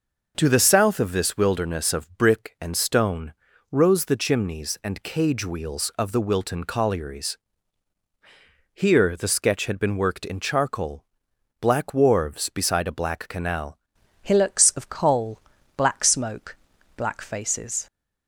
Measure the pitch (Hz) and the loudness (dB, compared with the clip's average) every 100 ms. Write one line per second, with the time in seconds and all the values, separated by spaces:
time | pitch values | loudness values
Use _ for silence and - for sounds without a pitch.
0 | _ _ _ - 151 123 - 190 214 - | _ _ _ 0 4 4 6 6 6 2
1 | 101 90 85 - 101 90 87 82 - 80 | -2 0 -2 2 2 2 -2 -2 -2 -4
2 | - - 113 110 - _ 85 85 - 123 | -6 2 4 4 -2 _ -6 -4 0 2
3 | 107 85 78 _ _ _ _ 135 175 190 | 2 -2 -8 _ _ _ _ 2 4 4
4 | - 131 - 131 95 80 73 - 107 95 | 0 -2 0 0 0 -6 -8 -8 -8 -8
5 | - - 160 120 95 85 80 73 - - | -8 -2 -2 -2 -4 -6 -6 -6 -6 -4
6 | 104 117 104 98 - 87 85 117 110 92 | -2 -2 0 -2 -2 -8 -6 -2 0 -2
7 | 73 69 - - _ _ _ _ _ _ | -6 -8 -10 -10 _ _ _ _ _ _
8 | _ _ _ - _ _ _ - 202 156 | _ _ _ -20 _ _ _ -2 4 6
9 | 90 87 101 - 110 98 - 101 104 98 | 4 2 -4 0 0 0 -4 -2 -2 2
10 | 95 - - 95 - 139 139 - 78 73 | 0 -2 -10 -8 -2 0 -2 -4 -6 -8
11 | _ _ _ _ _ _ 113 131 - 135 | _ _ _ _ _ _ 0 0 0 4
12 | 139 104 76 71 - - - 87 87 80 | 4 4 0 -6 -6 -4 0 0 -2 -4
13 | 82 82 - 90 87 82 73 - _ _ | -4 -6 -8 -6 -4 -4 -8 -14 _ _
14 | _ _ - 196 190 - - - - - | _ _ 0 2 2 2 2 2 -14 0
15 | 160 127 110 110 _ _ _ - 135 - | 2 2 -2 -12 _ _ _ 0 0 2
16 | - - 117 107 - - _ _ _ - | 0 0 -4 -10 -16 -20 _ _ _ -6
17 | 117 - - 107 107 - 113 - - _ | -6 -6 -10 -8 -6 -6 -6 -10 -10 _
18 | _ _ | _ _